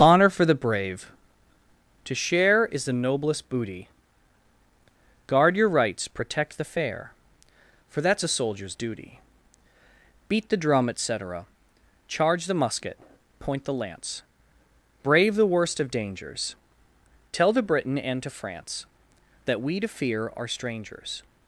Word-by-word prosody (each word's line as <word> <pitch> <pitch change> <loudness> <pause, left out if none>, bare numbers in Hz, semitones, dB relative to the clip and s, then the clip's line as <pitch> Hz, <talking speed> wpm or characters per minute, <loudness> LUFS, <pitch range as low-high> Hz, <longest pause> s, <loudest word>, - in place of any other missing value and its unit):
Honor 180 +6 +10
for 180 -2 +3
the 160 -1 +6
brave 100 -8 -3 0.9
to 130 - -5
share 195 - +5
Is 145 -3 -3
the 135 - -2
noblest 140 +5 -1
booty; 100 -8 -6 1.4
Guard 145 +7 +6
your 220 +1 +5
rights, 105 - +2
protect 150 0 -4
the 155 - -3
fair, 155 -4 -5 0.8
For 150 - -3
that's 195 +4 +3
a 165 - +2
soldier's 100 -4 -4
duty. 110 +4 -9 1.1
Beat 220 +3 -1
the 215 - +4
drum, 140 -7 +3
et 115 - -5
cetera. 95 -6 -4 0.6
Charge 165 +2 +1
the 195 - -1
musket, 160 - -2 0.4
point 140 -1 -5
the 140 - -3
lance, 100 - -7 0.8
Brave 170 +10 +6
the 215 -3 +5
worst 175 -3 +2
of 135 -5 -2
dangers; 100 - -5 0.8
Tell 175 +5 +5
to 260 - +3
Britain 140 - 0
and 130 -1 -4
to 140 - -7
France, - - -9 0.6
That - - 0
we 160 +10 -3
to 230 - -2
fear 115 - -3
are 120 - -6
strangers. 115 -3 -7
140 Hz, 135 wpm, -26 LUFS, 115-175 Hz, 1.4 s, Honor